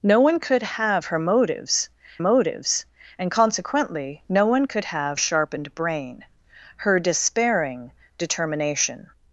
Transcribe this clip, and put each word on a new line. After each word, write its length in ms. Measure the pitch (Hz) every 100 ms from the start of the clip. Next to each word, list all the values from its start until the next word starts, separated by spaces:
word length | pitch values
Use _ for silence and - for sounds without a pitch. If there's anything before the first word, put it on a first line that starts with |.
No 160 | 202 220
one 200 | 285 330
could 240 | - 254
have 420 | 220 - 220 190
her 140 | - 165
motives 680 | 165 226 202 - - - - _ - -
motives; 680 | 175 254 165 - - - - _ - -
and 120 | 180
consequently 920 | - 220 - - 285 285 156 135 147 -
no 160 | 190 214
one 180 | 254
could 220 | 277 214 196
have 340 | 160 143 143
sharpened 580 | - 160 151 - 147
brain, 480 | - 165 156 127 113 - _ _ - - -
her 240 | 208 185
despairing 920 | 175 165 - - 240 208 143 123 123 _ _ -
determination. 920 | 170 - 160 151 147 143 - 123 - _ _